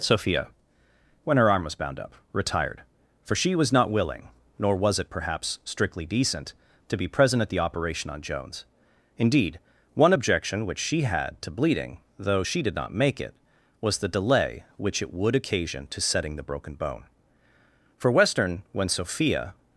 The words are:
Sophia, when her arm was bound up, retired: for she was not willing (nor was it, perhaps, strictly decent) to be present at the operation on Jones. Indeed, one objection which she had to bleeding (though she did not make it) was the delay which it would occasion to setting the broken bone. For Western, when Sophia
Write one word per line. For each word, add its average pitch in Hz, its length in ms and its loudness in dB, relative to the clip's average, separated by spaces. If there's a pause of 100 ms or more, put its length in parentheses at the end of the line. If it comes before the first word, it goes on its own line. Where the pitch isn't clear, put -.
Sophia, 92 460 2 (720)
when 147 140 2
her 113 120 6
arm 95 140 4
was 76 120 -8
bound 69 240 -6
up, - 160 -14 (180)
retired: - 500 -2 (400)
for - 120 -2
she 185 180 0
was 156 180 2
not 123 200 4
willing 82 380 -2 (280)
(nor 101 180 2
was 98 220 2
it, - 140 -6
perhaps, - 520 -6
strictly - 440 -4
decent) 95 460 -2 (340)
to - 100 -2
be 92 100 -4
present 123 360 4
at 104 60 -2
the 92 100 0
operation 82 500 -4
on 73 140 -12
Jones. - 420 -10 (500)
Indeed, 117 440 2 (340)
one 160 200 6
objection 107 540 0
which 82 140 -6
she 160 220 0
had 80 400 -2
to - 100 -10
bleeding 85 480 -2 (180)
(though 98 260 0
she 170 200 -2
did 92 140 -2
not 65 180 -6
make 131 260 2
it) 57 140 -8 (480)
was 107 160 0
the 101 100 -2
delay 95 580 0 (100)
which 101 260 -2
it - 100 -8
would 101 220 0
occasion 85 540 -2
to - 120 -10
setting 78 360 -2
the 71 120 -10
broken 71 280 -8
bone. 67 300 -6 (920)
For 123 160 2
Western, 104 500 2 (100)
when 95 180 -2
Sophia 87 680 -2 (200)